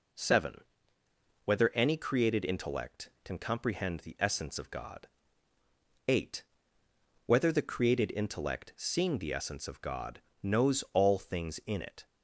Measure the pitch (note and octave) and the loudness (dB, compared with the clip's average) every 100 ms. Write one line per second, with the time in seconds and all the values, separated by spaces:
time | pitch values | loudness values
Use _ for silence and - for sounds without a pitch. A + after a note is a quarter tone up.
0 | _ - - A2 D2 - _ _ _ _ | _ -10 2 2 2 -12 _ _ _ _
1 | _ _ _ _ - G#2 A2+ A#2 B2+ D#3+ | _ _ _ _ 0 4 4 4 2 0
2 | - C3 A2+ G#2+ F#2 F#2 - C2+ A#1+ - | 0 2 2 2 0 -2 -2 -4 -6 -12
3 | - _ - F#2 - A2+ B2 G2 F#2+ E2 | -18 _ -10 -8 -4 -2 -2 -2 -4 -4
4 | D#2+ - G#2 - D2+ - C#2+ B1 A#1+ - | -10 -2 -2 -2 -6 -10 -10 -10 -10 -16
5 | - _ _ _ _ _ _ _ _ _ | -20 _ _ _ _ _ _ _ _ _
6 | - B2 - - _ _ _ _ _ _ | 2 2 0 -12 _ _ _ _ _ _
7 | _ _ - A#2 E3 D#3+ - - A#2+ B2 | _ _ 2 4 6 2 -2 2 4 4
8 | G#2 - G#2 - D2 B1+ - - - - | 2 0 -4 -2 -4 -4 -8 -10 -4 0
9 | F3+ B2 D#2+ C2+ - C#2+ - - C#2 C2 | 0 0 -2 -4 -6 -8 -10 -8 -6 -6
10 | A#1 - _ _ G2 G#2+ C#3 C3+ - F#2+ | -8 -10 _ _ 0 2 2 0 0 4
11 | G2 G2 - F2+ E2 - - G2+ - - | 4 4 -2 -4 -4 -8 -6 -6 -6 -14
12 | - _ | -20 _